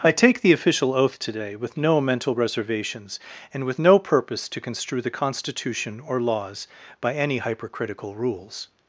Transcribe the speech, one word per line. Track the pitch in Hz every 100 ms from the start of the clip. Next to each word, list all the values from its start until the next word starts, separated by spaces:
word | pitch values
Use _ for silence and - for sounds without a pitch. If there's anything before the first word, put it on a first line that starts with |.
I | 160
take | 156 247 247
the | 196
official | 147 180 151 131
oath | 131 135 -
today | - 110 104
with | 104 120 -
no | 156 156
mental | 135 123 -
reservations, | 120 113 - 107 110 104 117 101 - - - -
and | 135
with | 131 127
no | 165 196
purpose | 190 143 - 110 -
to | -
construe | 120 113 - 127
the | 120
Constitution | - 139 127 - - 131 110 117 107 147
or | 127
laws | 117 110 98 101 - - - -
by | 120
any | 147 143 127
hypercritical | 117 113 110 - 113 101 104
rules. | 104 123 95 101 - - _